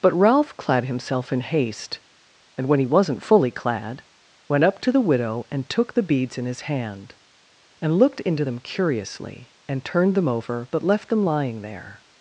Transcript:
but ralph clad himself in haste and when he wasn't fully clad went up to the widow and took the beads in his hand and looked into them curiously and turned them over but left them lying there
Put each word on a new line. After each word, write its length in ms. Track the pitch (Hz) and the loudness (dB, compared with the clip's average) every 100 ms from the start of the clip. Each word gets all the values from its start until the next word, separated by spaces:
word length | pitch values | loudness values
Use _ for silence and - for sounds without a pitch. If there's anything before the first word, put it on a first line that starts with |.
but 120 | 190 | 4
ralph 440 | 175 202 277 302 - | 6 4 4 0 -4
clad 280 | - 127 | 0 0
himself 460 | 123 123 - 127 123 | 0 -6 -4 -4 -2
in 100 | 131 | -4
haste 580 | 117 156 120 104 - - _ _ _ _ _ - | -2 -2 -2 -6 -14 -16 _ _ _ _ _ -6
and 100 | 131 | 2
when 120 | 143 | 2
he 60 | |
wasn't 380 | 127 160 190 135 | 4 2 2 -4
fully 280 | - 214 127 | 4 4 4
clad 520 | - 123 113 110 135 _ _ _ _ _ | -2 -4 -4 -6 -12 _ _ _ _ _
went 160 | 143 | 2
up 160 | 170 196 | 2 2
to 120 | - | 0
the 80 | 269 | 2
widow 460 | 214 127 117 117 - | 2 2 0 -4 -6
and 180 | 139 131 | -8 -4
took 240 | - 240 | -2 0
the 100 | - | -2
beads 340 | 185 135 127 - | 0 0 0 -4
in 80 | |
his 160 | 123 123 | -6 -8
hand 540 | - 139 113 98 98 - _ _ _ _ _ _ | -6 -4 -6 -10 -16 -20 _ _ _ _ _ _
and 180 | 156 170 | -2 4
looked 220 | 277 285 | 4 2
into 220 | 196 151 | -2 -2
them 180 | 139 120 | -2 -6
curiously 920 | - - 180 117 92 - - 98 123 _ - | -8 -2 0 -2 -6 -12 -14 -14 -20 _ -8
and 180 | 135 | -6
turned 300 | - 175 185 | -2 2 4
them 140 | 190 160 | 2 0
over 400 | 117 - 120 123 | -2 -4 -8 -4
but 120 | 160 | -2
left 260 | 165 208 - | 0 0 0
them 160 | 220 | 0
lying 380 | 190 151 135 113 | 2 0 -2 -6
there 400 | 104 95 90 - _ _ | -10 -12 -16 -20 _ _